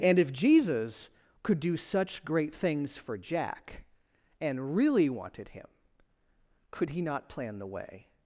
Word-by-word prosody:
And 180 +1 +7
if 145 -7 +4
Jesus 155 - +4 0.3
could 210 -7 +2
do 170 +2 0
such 190 +3 -1
great 155 -1 0
things 145 -4 -2
for 135 - -8
Jack, 90 - -6 0.6
and 135 -1 -3
really 250 - +5
wanted 125 -3 -9
him - - -17 1.0
could 165 - -3
he 175 +4 -4
not 145 -5 -4
plan 110 -7 -8
the 100 - -10
way? 95 +1 -12
155 Hz, 145 wpm, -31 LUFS, 135-180 Hz, 1.0 s, And